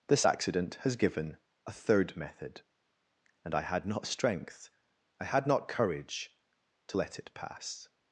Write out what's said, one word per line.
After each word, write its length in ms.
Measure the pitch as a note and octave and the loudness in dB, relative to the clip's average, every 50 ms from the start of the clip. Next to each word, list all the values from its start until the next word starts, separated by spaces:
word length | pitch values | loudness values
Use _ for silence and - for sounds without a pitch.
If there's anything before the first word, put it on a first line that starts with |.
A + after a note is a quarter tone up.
| _ | _
This 180 | - D3 C3+ - | 4 4 6 6
accident 560 | F#2 - - - G2 E2 F2+ F2+ - - - | 4 2 2 -2 0 0 0 0 -2 -6 -2
has 140 | - C3+ B2 | -2 -2 2
given 420 | A#2 G#2+ F2+ - - D#2 D#2 D2+ - _ _ _ _ _ | 4 2 2 2 0 -4 -4 -8 -12 _ _ _ _ _
a 60 | - | -14
third 440 | - - - - G#2+ G2 F#2 E2+ - | -14 -6 2 4 6 6 6 2 -2
method, 460 | F2 D2+ C#2+ - - D2 C2+ - - _ _ _ _ _ _ _ _ _ _ _ _ _ _ _ _ _ | -8 -10 -10 -10 -12 -12 -12 -12 -16 _ _ _ _ _ _ _ _ _ _ _ _ _ _ _ _ _
and 100 | E2+ D#2+ | 0 0
I 80 | D2+ | 0
had 240 | D#2 E2 F2+ F2+ E2 | 0 0 -2 -2 0
not 200 | G2 G#2 G#2+ - | 0 -4 -4 -4
strength, 640 | - - - - B2 G2 D2+ C#2+ - - - - - _ _ _ _ _ _ _ _ _ _ | -6 -2 2 2 2 2 0 -6 -12 -16 -18 -20 -20 _ _ _ _ _ _ _ _ _ _
I 60 | - | -6
had 200 | - - C#3 C3+ | 0 0 2 4
not 220 | C#3+ C#3 - - | 4 2 2 0
courage, 720 | - - - A#2 F#2+ D#2+ D2 C#2+ - - - - - _ _ _ _ _ _ _ _ _ _ _ | -2 0 2 2 2 2 -2 -6 -8 -10 -10 -10 -12 _ _ _ _ _ _ _ _ _ _ _
to 100 | - - | -2 0
let 240 | G2 E2 - - - | 0 0 0 -4 -14
it 140 | - - _ | -14 -14 _
pass. 560 | - - - - - - - - - - _ _ _ _ _ | -10 -10 -10 -10 -12 -12 -12 -12 -12 -16 _ _ _ _ _